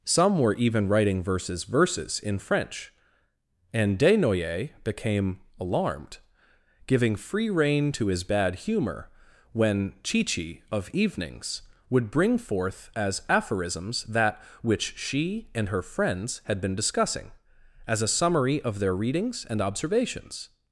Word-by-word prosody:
Some 185 +1 +5
were 110 -6 +4
even 115 -4 +2
writing 100 -2 +3
verses 90 -2 -3
verses 180 - +2
in 105 -2 -4
French. - - -2 0.8
And 100 -4 +2
Desnoyers 105 - +4
became 100 -4 -2 0.2
alarmed, - - -3 0.7
giving 120 -4 +3
free 195 - -2
rein 145 -5 +3
to 115 -6 -1
his 90 -2 0
bad 95 -2 +1
humor, 215 - -3 0.4
when 105 -4 +1
Chichi 90 - -1
of 105 -4 -3
evenings, 100 - -2 0.3
would 125 -4 +2
bring 190 - +4
forth 95 - -4
as 100 -3 -1
aphorisms 90 +6 0
that 110 -1 +1 0.2
which - - 0
she 180 +11 -3
and 110 -4 -1
her 95 -3 -1
friends 95 +5 -2
had 105 -3 -2
been 95 -1 -2
discussing, 105 +2 0 0.5
as 110 0 0
a 110 - +1
summary 145 +2 +3
of 115 -5 -4
their 95 -2 +1
readings 170 - -2
and 110 -2 -1
observations. 155 - -2
110 Hz, 130 wpm, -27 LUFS, 95-145 Hz, 0.8 s, Some